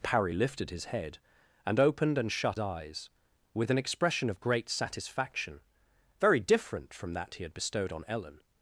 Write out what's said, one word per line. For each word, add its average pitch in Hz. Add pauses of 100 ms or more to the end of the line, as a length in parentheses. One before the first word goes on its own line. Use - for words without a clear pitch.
Parry 98
lifted 98
his 85
head, 80 (480)
and 104
opened 147
and 110
shut 110
eyes, 82 (440)
with 113
an 131
expression 139
of 95
great 120
satisfaction, - (600)
very 185
different 92
from 87
that 87
he -
had 78
bestowed 95
on 80
Ellen. 90 (180)